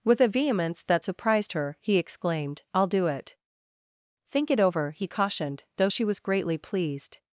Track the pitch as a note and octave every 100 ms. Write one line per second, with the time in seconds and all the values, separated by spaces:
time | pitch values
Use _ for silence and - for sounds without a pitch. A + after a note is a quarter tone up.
0 | A3 A#3+ A#3+ A#3 D4 G3+ E3 E3+ - E3+
1 | - F3 A3+ A3 G#3 D#3+ C#3+ D3 - F#3+
2 | - - F3 D#3+ C#3+ C#3+ _ F#3+ F#3+ G3
3 | F3 C#3 - _ _ _ _ _ _ _
4 | _ _ _ C#4 D4+ B3 F#3+ E3+ D3 D#3
5 | F#3+ - G3+ - D3 C#3+ _ - G3 -
6 | G#3+ G3+ - G3 E3 D#3+ - F#3+ D#3+ C#3+
7 | - - _